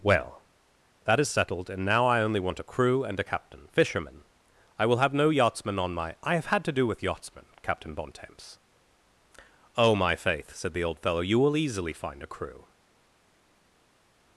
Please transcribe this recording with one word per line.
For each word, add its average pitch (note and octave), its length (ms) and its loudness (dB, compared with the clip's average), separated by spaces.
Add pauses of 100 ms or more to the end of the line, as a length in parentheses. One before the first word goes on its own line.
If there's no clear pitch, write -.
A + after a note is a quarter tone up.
"Well, F2 420 0 (580)
that A2 160 4
is D3 100 0
settled F#2 400 -2
and F#2+ 160 -6
now A#2 220 4
I A#2+ 160 4
only G#2+ 160 2
want F2+ 200 -2
a - 60 -10
crew B2+ 380 0
and G2+ 160 -4
a G2 100 -4
captain - 400 -8
fishermen. D2 540 -2 (540)
I G#2+ 80 2
will A#2+ 100 4
have C3+ 160 2
no C#3+ 160 2
yachtsmen A#2 500 2
on F2+ 160 -2
my. E2 300 -6
I E3 120 -2
have D#3 100 -4
had G#3 200 -2
to E3 60 -2
do C3 140 2
with - 180 -4
yachtsmen, - 440 -8 (140)
Captain D#2+ 320 -6
Bontemps." - 640 -14 (1160)
"Oh, A2+ 200 6
my F2 200 2
faith," D#2+ 400 -4
said F2+ 160 -6
the E2+ 140 -2
old E2 140 -4
fellow, E2+ 200 -2
"you F#2+ 180 2
will D3 200 2
easily G2+ 340 -4
find D2 320 -10
a - 40 -16
crew." - 380 -14 (1700)